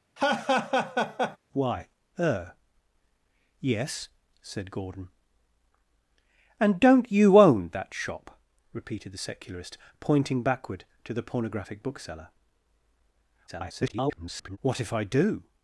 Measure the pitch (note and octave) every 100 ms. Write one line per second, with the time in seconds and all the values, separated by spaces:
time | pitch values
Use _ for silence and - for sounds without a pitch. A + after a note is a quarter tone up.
0 | _ - C#4+ A#3+ - B3+ B3 B3+ B3+ -
1 | G#3+ - A#3 - _ C3+ C3 F#2+ - _
2 | _ - E3+ G2+ E2+ - _ _ _ _
3 | _ _ _ _ _ _ C3+ G#2+ C#3+ -
4 | - _ _ _ - A2+ F#2+ - F#2+ F#2
5 | F#2 _ _ _ _ _ _ _ _ _
6 | _ _ _ _ _ _ G#3 F3 B3+ C4
7 | - G3+ G#3 G3 F#3+ A2 E2+ F#2+ - -
8 | - E2+ - - _ _ _ A#2+ - G#2+
9 | G2+ F#2+ - A2+ - F2+ F2 - - _
10 | - D3+ C#3 B2+ B2 B2+ - F#2 - _
11 | - A#2 G#2+ B2 A2+ G#2+ F#2+ G#2 C3+ -
12 | - D#2+ D#2+ _ _ _ _ _ _ _
13 | _ _ _ _ - F2 F2 - C3+ G#2+
14 | C#3 - E2+ - - F#2+ C3 A#2+ A2 A2+
15 | G2+ B2+ G3+ A2 - _